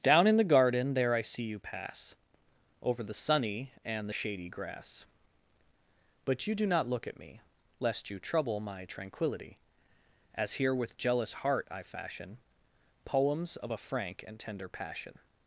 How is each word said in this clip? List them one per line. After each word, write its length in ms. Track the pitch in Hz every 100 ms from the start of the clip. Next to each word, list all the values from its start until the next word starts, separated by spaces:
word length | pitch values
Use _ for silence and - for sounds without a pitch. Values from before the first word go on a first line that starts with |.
Down 220 | 131 156
in 120 | 202 220
the 60 |
garden 520 | 196 139 127 123 131
there 180 | 131 123
I 80 | 117
see 220 | 110 -
you 160 | 113 107
pass, 560 | - 92 92 - - - _ _ _ _ _ _
Over 220 | 123 120
the 100 | 104
sunny 580 | 107 - 151 113 104 135 -
and 240 | 110 110 104
the 60 |
shady 360 | 107 107 98 87
grass; 560 | 95 87 87 - - - _ _ _ _ _ _ _ _ _ _ _
But 220 | - 131 -
you 80 |
do 120 | 208 208
not 220 | 175 120
look 180 | 123 -
at 120 | -
me, 240 | 80 87 _ _ _ _
Lest 280 | 123 110 -
you 120 | 98
trouble 400 | - 165 135 104
my 240 | 104 95
tranquillity, 760 | 92 - 98 - 160 104 104 - _ _ _ _ _ _ _
As 180 | - 107
here 220 | - 131
with 220 | 131 120 -
jealous 360 | 123 123 110
heart 340 | - 139 127 -
I 140 | 95
fashion 560 | - 90 87 - 90 120 _ _ _ _ _ _
Poems 520 | - 135 139 151 170 -
of 160 | 113
a 60 | 110
frank 460 | - 127 95 87 -
and 100 | 110
tender 300 | - 101 92
passion. 500 | - 90 - - - _ _